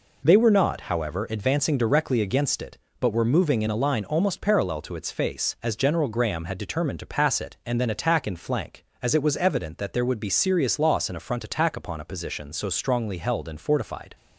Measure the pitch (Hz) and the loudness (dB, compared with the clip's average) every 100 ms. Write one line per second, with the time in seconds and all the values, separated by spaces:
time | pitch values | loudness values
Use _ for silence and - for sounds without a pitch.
0 | _ _ 131 208 233 202 117 67 - 85 | _ _ 6 6 8 6 4 0 -2 -2
1 | 76 82 110 110 117 139 - 135 113 143 | 0 -4 -4 -2 0 0 0 2 4 2
2 | - 123 101 127 143 - 67 - _ _ | 2 0 2 0 0 -4 -8 -14 _ _
3 | 123 107 117 151 160 117 107 107 143 120 | 0 2 4 4 4 2 2 0 0 0
4 | 101 156 196 - 196 202 95 78 - 85 | 0 0 0 0 2 2 2 -2 -4 -6
5 | - - 123 69 - - 117 107 135 170 | -6 -4 -4 -2 -8 -4 -6 0 0 2
6 | 139 113 117 85 82 95 104 - 160 85 | 0 0 0 0 -4 -6 -4 -2 -2 -4
7 | - - 147 - - - - 120 120 107 | -6 0 0 0 -6 -10 -4 0 0 0
8 | 160 165 - 87 - 120 - - _ _ | 2 2 0 -6 -4 -4 -4 -14 _ _
9 | 123 147 147 - 180 143 80 80 101 127 | 0 2 2 2 0 0 -4 -6 -4 0
10 | 123 117 101 - 190 180 131 - 156 95 | 0 0 -2 0 0 2 0 2 2 2
11 | - 90 - 120 - - 160 - - 80 | -2 -8 -4 -6 -4 -2 -2 -2 -8 -8
12 | 76 90 85 - 73 - 101 - - 123 | -6 -8 -6 -8 -10 -6 -4 -2 0 0
13 | 110 90 95 107 78 78 - 147 - - | 0 -4 -2 -4 -4 -8 0 0 0 -10
14 | - - _ | -12 -20 _